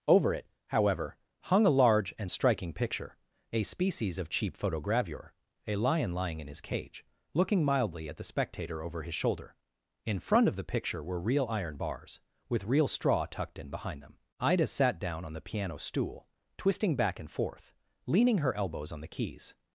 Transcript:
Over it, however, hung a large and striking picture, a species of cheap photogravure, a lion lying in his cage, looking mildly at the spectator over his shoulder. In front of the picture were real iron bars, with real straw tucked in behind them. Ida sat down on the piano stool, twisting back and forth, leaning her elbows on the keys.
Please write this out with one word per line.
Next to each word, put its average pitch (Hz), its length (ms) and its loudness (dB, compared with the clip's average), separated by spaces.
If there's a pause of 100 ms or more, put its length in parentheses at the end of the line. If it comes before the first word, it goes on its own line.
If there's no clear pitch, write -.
Over 151 260 6
it, 76 160 -4 (180)
however, 95 500 2 (240)
hung 214 240 4
a 151 100 6
large 110 420 6
and 98 140 -4
striking 95 440 2
picture, - 440 -4 (340)
a 113 120 0
species 92 540 0
of 85 100 -4
cheap - 280 -2
photogravure, 87 760 -2 (360)
a 107 100 -2
lion 120 360 0
lying 87 280 -2
in 73 80 -10
his 76 120 -8
cage, - 440 -8 (300)
looking 180 300 2
mildly 104 440 0
at 78 100 -8
the 98 60 -6
spectator 82 600 -4
over 82 200 -4
his 78 120 -6
shoulder. 90 400 -2 (500)
In 101 140 -2
front 220 280 4
of 113 80 2
the 92 80 -4
picture - 400 -4
were 87 160 -2
real 120 280 0
iron 90 300 -4
bars, 76 440 -6 (280)
with 104 160 0
real 135 220 4
straw 98 380 2
tucked - 340 -6
in 73 120 -10
behind 78 320 -6
them. - 160 -20 (200)
Ida 151 280 2
sat 120 320 2
down 85 260 -4
on 78 80 -6
the 80 80 -6
piano 95 360 -4
stool, - 520 -4 (280)
twisting 196 380 2
back 107 240 0
and 80 120 -10
forth, - 420 -6 (320)
leaning 214 340 4
her 143 160 0
elbows 80 380 -2
on 76 80 -8
the 73 60 -8
keys. - 480 -6 (200)